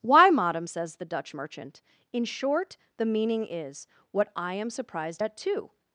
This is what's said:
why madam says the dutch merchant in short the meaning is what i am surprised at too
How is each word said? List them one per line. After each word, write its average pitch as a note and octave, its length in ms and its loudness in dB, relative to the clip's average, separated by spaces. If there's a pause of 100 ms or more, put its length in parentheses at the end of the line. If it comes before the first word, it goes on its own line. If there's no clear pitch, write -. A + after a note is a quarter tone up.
why D#4 300 8
madam F3 340 2
says E3+ 320 -6
the F3+ 100 -12
dutch D#3 300 -8
merchant C#3+ 480 -12 (300)
in A#3+ 120 0
short C#4+ 540 -2 (200)
the A3+ 80 0
meaning A3 400 0
is D3 420 -10 (240)
what G#3 240 0
i F3+ 180 -4
am G#3+ 160 -4
surprised E3+ 540 -6
at G#3+ 160 -4
too - 340 -4 (220)